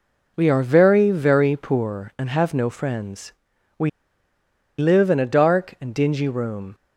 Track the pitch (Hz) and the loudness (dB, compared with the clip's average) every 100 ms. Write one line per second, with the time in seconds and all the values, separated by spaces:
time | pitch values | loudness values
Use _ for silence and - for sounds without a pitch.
0 | _ _ _ - 165 135 127 156 185 202 | _ _ _ -2 0 0 2 4 6 4
1 | 208 180 143 139 143 143 - 131 110 101 | 2 0 2 4 2 -2 -2 -2 -2 -6
2 | 101 - 127 143 170 139 120 - 143 117 | -12 -10 -6 -2 -2 -2 -4 -4 -6 -6
3 | 101 98 - _ _ _ _ _ 156 _ | -10 -14 -18 _ _ _ _ _ -6 _
4 | _ _ _ _ _ _ _ - 151 185 | _ _ _ _ _ _ _ -4 2 2
5 | 196 147 127 147 156 180 180 - 127 117 | 4 0 2 2 2 2 -4 -14 -10 -2
6 | 147 143 143 123 117 104 95 101 _ | -2 -2 -4 -4 -6 -8 -12 -18 _